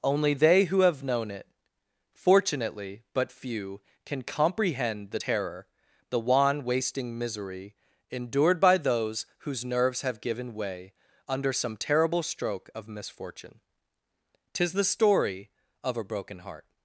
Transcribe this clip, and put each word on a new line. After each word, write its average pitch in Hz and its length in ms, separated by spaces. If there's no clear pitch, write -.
Only 147 300
they 160 320
who 185 160
have 160 220
known 120 280
it 98 160
fortunately 110 800
but 127 180
few 101 500
can 135 160
comprehend 131 920
the 110 80
terror, 98 540
the 123 100
wan, 139 440
wasting 123 540
misery, 104 560
endured 139 500
by 185 180
those 117 480
whose 127 240
nerves 123 360
have 123 200
given 120 340
way 95 380
under 135 240
some 113 240
terrible 160 460
stroke 107 520
of 107 140
misfortune. 98 720
'Tis 170 200
the 190 120
story 135 680
of 123 120
a 113 80
broken 101 360
heart. 87 260